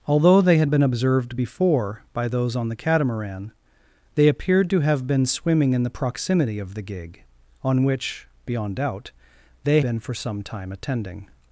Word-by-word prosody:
Although 170 +6 +7
they 180 -3 +6
had 155 -2 +2
been 145 -1 +4
observed 130 -1 +1
before 125 - -1
by 120 0 -2
those 125 0 -2
on 115 -2 -2
the 115 - -6
Catamaran, 110 -10 -2 0.6
they 150 0 +6
appeared 185 +4 +2
to 190 -3 +3
have 145 -3 +1
been 135 -2 +2
swimming 145 -1 +2
in 125 - +1
the 120 - -2
proximity 130 - -1
of 100 -1 -9
the 105 - -8
gig, 90 -4 -12 0.4
on 130 0 +2
which, 135 - -3 0.2
beyond 105 -5 -4
doubt, - - -5 0.5
they 150 +1 +4
been 120 -5 -1
for 125 +1 -8
some 105 -3 -6
time 95 -2 -10
attending. 100 -2 -7
125 Hz, 170 wpm, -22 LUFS, 110-150 Hz, 0.6 s, Although